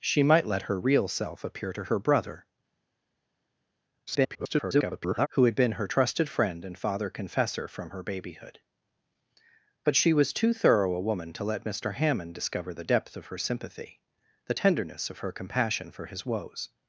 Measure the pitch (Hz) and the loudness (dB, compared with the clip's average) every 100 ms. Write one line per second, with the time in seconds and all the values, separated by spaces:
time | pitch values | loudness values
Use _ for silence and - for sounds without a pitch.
0 | - 151 143 165 92 95 - 95 117 139 | 0 2 6 6 4 -2 -2 -2 4 2
1 | 95 - 90 85 95 - 98 98 98 107 | 2 -4 -6 -6 -10 -6 -6 -6 -2 0
2 | 131 139 98 80 _ _ _ _ _ _ | 4 2 2 -12 _ _ _ _ _ _
3 | _ _ _ _ _ _ _ _ _ _ | _ _ _ _ _ _ _ _ _ _
4 | - - 131 - - 147 95 139 92 - | -4 0 0 0 -2 -2 2 0 0 -4
5 | 90 - 135 - 123 110 123 101 101 - | -2 0 0 4 4 4 0 0 0 2
6 | 123 - 156 - 104 85 92 85 110 98 | 2 0 -2 0 0 -2 -10 -6 -4 -2
7 | 101 - 98 - 117 - 76 - 85 92 | -4 -4 -4 -2 -2 -2 -8 -10 -10 -8
8 | 90 95 90 80 - - _ _ _ _ | -6 -6 -8 -12 -16 -18 _ _ _ _
9 | _ _ _ _ _ _ _ _ - 143 | _ _ _ _ _ _ _ _ 0 4
10 | 175 151 143 - 226 226 156 110 95 90 | 4 4 4 4 2 4 6 6 4 2
11 | 101 98 82 82 107 104 110 101 107 101 | 0 -2 -4 -4 -4 -2 -4 -4 -6 0
12 | 156 117 85 85 - 95 87 85 82 120 | 0 0 -4 -8 -6 -4 -6 -8 2 2
13 | - 98 - 92 - 120 90 - - _ | 2 -14 -10 -8 -4 -4 -6 -12 -14 _
14 | _ _ _ _ - - 196 147 82 76 | _ _ _ _ -6 2 2 2 -2 -6
15 | - 92 98 - 92 127 113 - 85 - | -10 -6 -8 -6 -4 -2 0 -2 -8 -12
16 | 82 92 127 110 85 - - _ | -10 -8 -4 -4 -6 -12 -14 _